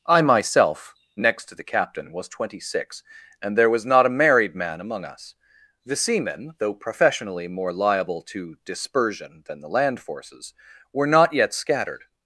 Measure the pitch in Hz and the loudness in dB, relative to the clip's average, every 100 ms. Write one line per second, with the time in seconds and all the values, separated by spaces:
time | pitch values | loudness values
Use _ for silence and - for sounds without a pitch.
0 | - 170 151 117 - 147 90 78 - _ | 4 4 6 4 4 4 4 2 -14 _
1 | _ - 113 - - - - 110 87 - | _ 0 0 0 -14 -16 -4 -2 -2 -6
2 | 73 85 92 - 110 92 - - - - | -10 -12 -12 -10 -10 -8 -6 -6 -6 -16
3 | _ - - _ 101 104 117 117 113 131 | _ -20 -20 _ -2 2 4 2 4 4
4 | 123 127 156 127 101 87 87 82 101 107 | 4 4 4 4 2 -4 -8 -8 -10 -10
5 | 78 67 - _ _ _ _ _ 123 143 | -10 -16 -20 _ _ _ _ _ -8 -4
6 | - 226 104 76 147 - 107 101 - 107 | -2 -2 -2 -8 -14 -6 -6 -4 -10 2
7 | 160 - 107 90 87 92 92 90 101 98 | 2 2 -8 -8 -8 -6 -6 0 0 2
8 | 90 82 - 98 87 76 - 90 - 135 | -2 -6 -8 -12 -12 -14 -12 -10 -4 -2
9 | 113 98 73 80 - 76 76 110 143 120 | -2 -4 -16 -18 -14 -14 -4 -2 -2 -4
10 | - 73 - 64 - _ - - _ 135 | -12 -14 -14 -20 -20 _ -20 -20 _ -4
11 | 143 156 165 147 104 - - 139 101 65 | 4 4 4 4 0 0 -4 -2 -4 -10
12 | - _ | -18 _